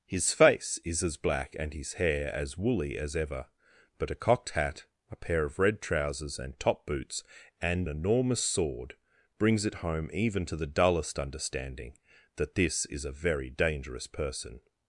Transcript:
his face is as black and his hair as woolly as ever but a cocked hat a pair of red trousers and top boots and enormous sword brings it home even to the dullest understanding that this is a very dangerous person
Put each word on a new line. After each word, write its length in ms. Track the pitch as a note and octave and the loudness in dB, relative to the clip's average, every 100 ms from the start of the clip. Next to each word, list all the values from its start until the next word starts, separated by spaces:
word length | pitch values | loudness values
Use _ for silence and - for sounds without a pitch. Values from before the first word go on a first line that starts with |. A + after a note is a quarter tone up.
| _ | _
his 260 | F#2+ - | 0 0
face 460 | - D#3 - - - | 8 8 8 -4 -6
is 200 | E2+ E2 | -4 -2
as 120 | F2+ | -2
black 400 | D2 F2 C#2+ C2+ - | 0 0 0 -4 -6
and 160 | D#2 | -6
his 180 | D2+ C#2 | -6 -10
hair 400 | - F2 D2 C#2+ | 0 0 2 -2
as 240 | - C#2+ E2+ | -4 -6 -2
woolly 400 | G#2+ A2+ C#2+ G1+ | 0 0 -2 -4
as 180 | D2 | -4
ever 340 | D#2+ D2+ C2+ - _ _ - _ _ | -2 -2 -6 -10 _ _ -20 _ _
but 100 | D2+ | -6
a 60 | |
cocked 340 | - - B2 - | -2 2 2 2
hat 360 | - D2 - - _ _ | -2 -2 -4 -20 _ _
a 40 | |
pair 280 | - - E2 | -12 -2 0
of 160 | D2 D2 | 0 4
red 200 | F#2+ A2 | 2 2
trousers 600 | - D#2+ D2 C#2 D2 - | -2 0 0 -4 -8 -8
and 200 | C2 - | -10 0
top 280 | A#2+ - - | 0 0 -4
boots 340 | C#2+ B1 - - - - _ | -6 -4 -10 -12 -20 -20 _
and 260 | E2+ F2+ F2 | 0 0 0
enormous 560 | D2 F2+ A#2+ B2+ A#2+ | -2 2 4 4 0
sword 520 | - - D#2 A#1+ B1 - _ _ _ _ | 0 0 0 -2 -10 -14 _ _ _ _
brings 260 | G#2+ A2 G#2 | 4 4 2
it 100 | - | -2
home 320 | F2 D#2+ D#2 | -2 -2 -2
even 320 | E2+ A2+ G2 F2 | 0 0 0 -4
to 100 | D#2 | -4
the 120 | D#2 | -2
dullest 500 | E2+ F2+ E2+ - - | 4 4 4 0 -6
understanding 800 | C#2 C2 - C#2 C2 B1+ A#1+ - _ - _ - | -6 -6 -6 -6 -8 -10 -12 -16 _ -20 _ -4
that 180 | D2+ | 0
this 320 | - F2 - - | 2 2 2 -4
is 180 | D2 | -6
a 80 | C#2+ | -8
very 380 | C#2 E2+ D2 C2 | -2 0 0 -4
dangerous 560 | B1+ E2 D2 C2 B1 - | 0 2 2 -6 -10 -10
person 540 | - C#2+ - A#1 A#1 _ _ | -6 -6 -6 -12 -16 _ _